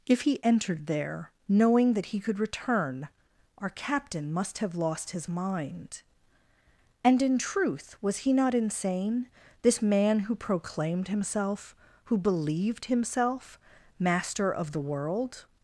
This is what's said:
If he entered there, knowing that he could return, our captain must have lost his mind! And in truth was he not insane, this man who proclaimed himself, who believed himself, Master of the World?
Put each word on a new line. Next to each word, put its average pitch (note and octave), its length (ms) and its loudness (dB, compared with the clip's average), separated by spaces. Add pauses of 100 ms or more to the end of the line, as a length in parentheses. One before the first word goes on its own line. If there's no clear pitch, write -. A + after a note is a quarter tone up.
If B3 140 4
he C#4+ 220 0
entered G3 440 2
there, D#3 440 -4 (160)
knowing A#3 460 6
that G3+ 140 0
he G#3 120 -4
could G3 200 -4
return, D#3 680 -2 (500)
our G3 100 -6
captain F#3 600 -4
must F3+ 280 -4
have F#3 160 -4
lost D#3+ 360 -2
his F3 180 -8
mind! F3 760 -6 (1000)
And B3+ 180 6
in C4 160 2
truth B3 640 -2
was G3+ 160 -2
he C4+ 160 0
not C4 200 4
insane, G#3+ 760 -2 (340)
this A#3+ 200 4
man G#3 380 4
who G#3 160 -2
proclaimed F3 720 -2
himself, G3+ 680 -4 (300)
who A3+ 120 2
believed F3 680 0
himself, B3 760 -2 (380)
Master F3+ 540 0
of D#3 200 -4
the D#3 80 -2
World? D3+ 680 -4 (180)